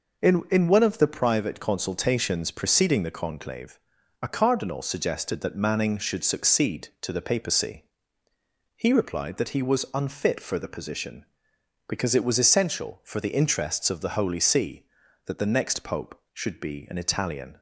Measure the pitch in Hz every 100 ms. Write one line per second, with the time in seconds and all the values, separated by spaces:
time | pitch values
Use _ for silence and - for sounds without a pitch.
0 | _ _ 180 180 - 185 170 202 226 -
1 | 147 - 120 110 101 - - 98 - 92
2 | - 127 - 87 85 - 98 - 190 123
3 | 82 - 82 76 - 64 62 - _ _
4 | _ _ - - 226 240 95 69 - 87
5 | 85 78 - 80 - - 107 110 110 104
6 | - 92 - - - - 139 78 - _
7 | - 87 - 117 - - - 80 _ _
8 | _ _ _ _ _ _ _ _ 233 254
9 | - 73 71 92 117 139 127 135 - 135
10 | 139 - 185 - - 90 - - 78 73
11 | - 58 _ _ _ _ _ _ - 104
12 | 123 117 120 117 120 - 180 - 53 -
13 | - 107 101 - 151 - 78 - - 85
14 | 90 - 98 87 - 143 82 - _ _
15 | _ _ - 92 104 123 - - - 78
16 | 60 - _ - - 85 78 73 - 90
17 | 87 - 95 73 65 -